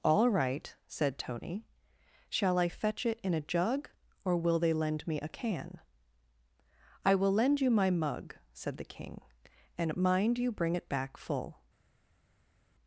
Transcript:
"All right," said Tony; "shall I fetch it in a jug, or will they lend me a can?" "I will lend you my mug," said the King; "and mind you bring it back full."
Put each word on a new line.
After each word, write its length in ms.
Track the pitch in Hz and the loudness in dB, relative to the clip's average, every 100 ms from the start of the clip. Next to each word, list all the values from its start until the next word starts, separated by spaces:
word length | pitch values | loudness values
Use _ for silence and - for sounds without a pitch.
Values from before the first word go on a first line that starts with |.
"All 260 | 156 160 240 | 4 4 4
right," 460 | 196 131 135 - - _ | 4 2 -2 -8 -20 _
said 320 | - 143 135 | 0 0 0
Tony; 440 | - 120 - 190 - _ _ _ _ _ _ | -8 -6 -6 -8 -10 _ _ _ _ _ _
"shall 300 | - 190 180 | 0 2 2
I 120 | 175 | 0
fetch 360 | - 214 214 | 0 -2 0
it 140 | 233 220 | -4 -2
in 140 | 190 | 0
a 120 | 165 151 | 0 0
jug, 400 | 170 196 277 - _ _ _ | 0 0 -2 -6 _ _ _
or 100 | 190 | -2
will 220 | 175 165 165 | 0 2 2
they 160 | 165 | 2
lend 320 | 160 156 156 | 2 0 -2
me 140 | - 156 | -2 -4
a 100 | 156 | -4
can?" 500 | - 233 165 - - _ _ _ _ _ _ _ _ _ _ - - | -6 -4 -4 -6 -14 _ _ _ _ _ _ _ _ _ _ -20 -2
"I 80 | 190 | 2
will 180 | 196 196 | 4 4
lend 300 | 196 262 285 | 2 2 2
you 80 | 262 | 4
my 220 | 220 190 | 4 4
mug," 440 | 175 156 120 156 - _ | 2 0 -4 -8 -16 _
said 260 | - 160 131 | -8 -8 -6
the 140 | - | -12
King; 300 | - - - - _ - _ _ - | -10 -12 -12 -16 _ -20 _ _ -4
"and 180 | 165 | -2
mind 440 | - 185 185 214 240 | 0 2 2 2 0
you 120 | 247 | -2
bring 240 | 214 165 | -2 -2
it 160 | 170 - | -2 -2
back 280 | 135 135 - | -4 -4 -10
full." 480 | - 135 92 - _ _ _ _ _ _ _ _ _ _ _ _ | -6 -4 -4 -12 _ _ _ _ _ _ _ _ _ _ _ _